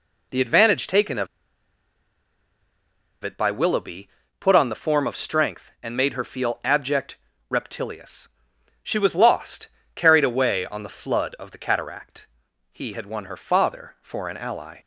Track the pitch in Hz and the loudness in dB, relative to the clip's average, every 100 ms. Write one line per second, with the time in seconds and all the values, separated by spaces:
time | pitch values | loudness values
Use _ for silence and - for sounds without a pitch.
0 | _ _ _ 127 123 160 220 151 - 196 | _ _ _ -2 2 6 4 2 2 0
1 | 208 120 98 _ _ _ _ _ _ _ | 2 -4 -4 _ _ _ _ _ _ _
2 | _ _ _ _ _ _ _ _ _ _ | _ _ _ _ _ _ _ _ _ _
3 | _ _ 101 - 104 104 175 131 95 87 | _ _ -10 -2 -2 0 0 0 -4 -16
4 | 101 _ _ _ 190 185 127 110 - 151 | -18 _ _ _ 4 4 4 -2 0 0
5 | 131 - - 156 131 87 - _ 117 120 | 0 -4 -2 0 0 -2 -20 _ -6 -2
6 | 135 120 120 131 120 117 127 147 135 143 | -2 -2 -6 -2 -2 -2 0 0 2 -2
7 | - - _ _ _ 123 - - 120 80 | -2 -20 _ _ _ -2 -2 -8 -6 -8
8 | - - - _ _ _ _ _ - 214 | -14 -16 -18 _ _ _ _ _ -4 2
9 | 196 170 226 110 - - - _ _ - | 2 6 6 6 -4 -12 -14 _ _ 2
10 | 165 160 139 120 127 95 90 107 101 - | 6 6 4 2 2 0 -4 -8 -10 -10
11 | 139 117 85 - 98 95 - 98 76 90 | -2 0 0 -6 -16 -10 0 0 0 -12
12 | - - - _ _ _ _ _ 131 101 | -16 -20 -20 _ _ _ _ _ -8 -8
13 | 101 107 92 92 - 185 165 - - _ | -6 -8 -8 -12 0 2 2 -2 -18 _
14 | - 110 87 92 123 92 76 82 | -10 -8 -6 -6 -6 -8 -10 -16